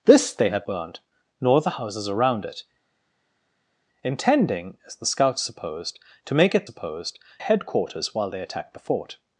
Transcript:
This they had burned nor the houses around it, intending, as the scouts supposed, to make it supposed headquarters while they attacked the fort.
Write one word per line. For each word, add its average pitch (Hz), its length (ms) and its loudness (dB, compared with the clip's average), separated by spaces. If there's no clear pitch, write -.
This - 280 8
they 107 160 0
had 101 180 -4
burned 85 320 -8
nor 131 220 6
the - 180 -4
houses 104 300 -6
around 110 360 0
it, - 200 -12
intending, 127 840 0
as - 100 -18
the - 100 -12
scouts - 380 0
supposed, - 560 -10
to - 100 -4
make 175 220 4
it - 120 0
supposed 85 560 -12
headquarters - 760 -2
while 104 160 -2
they 92 140 -8
attacked - 320 -10
the - 40 -16
fort. - 380 -6